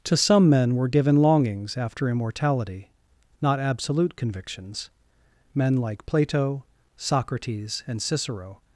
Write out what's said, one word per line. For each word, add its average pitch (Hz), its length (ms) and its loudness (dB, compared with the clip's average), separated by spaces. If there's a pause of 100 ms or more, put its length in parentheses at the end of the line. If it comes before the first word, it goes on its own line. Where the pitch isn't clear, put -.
To 170 120 2
some 196 320 6
men 127 260 4
were 127 120 0
given 143 340 4
longings 123 560 2
after 127 320 -4
immortality, 117 800 -4 (500)
not 139 200 2
absolute 139 560 -2
convictions, 98 720 -8 (640)
men 131 240 2
like 113 300 -4
Plato, 139 580 0 (300)
Socrates, 117 880 -4
and 117 160 -6
Cicero. 101 600 -6 (140)